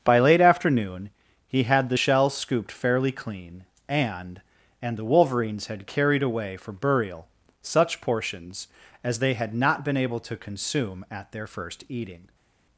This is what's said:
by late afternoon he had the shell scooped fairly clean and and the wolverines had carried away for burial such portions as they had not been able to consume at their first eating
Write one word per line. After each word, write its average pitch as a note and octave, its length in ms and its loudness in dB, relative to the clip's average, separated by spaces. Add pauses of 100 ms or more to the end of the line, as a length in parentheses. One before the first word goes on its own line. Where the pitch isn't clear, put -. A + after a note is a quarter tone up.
by A#2+ 140 6
late D3+ 240 6
afternoon A#2 720 4 (360)
he C3 160 0
had C3 260 2
the B2 80 0
shell C3+ 360 2
scooped B2 420 -4
fairly B2+ 420 0
clean F#2 520 -12 (240)
and F#2 540 -4 (400)
and A#2+ 160 -6
the A2 80 -8
wolverines A#2+ 640 2
had G2+ 180 -10
carried C#3+ 360 0
away A2 360 -4
for - 140 -12
burial G2+ 560 -2 (340)
such - 400 2
portions F#2 640 -6 (360)
as A#2+ 180 -4
they C3 120 2
had A2 220 -4
not C3 320 0
been C#3+ 100 0
able A#2+ 240 -2
to - 160 -10
consume G2+ 760 -6
at G2+ 220 -12
their G#2+ 140 -8
first F2 460 -12
eating F#2+ 400 -10 (480)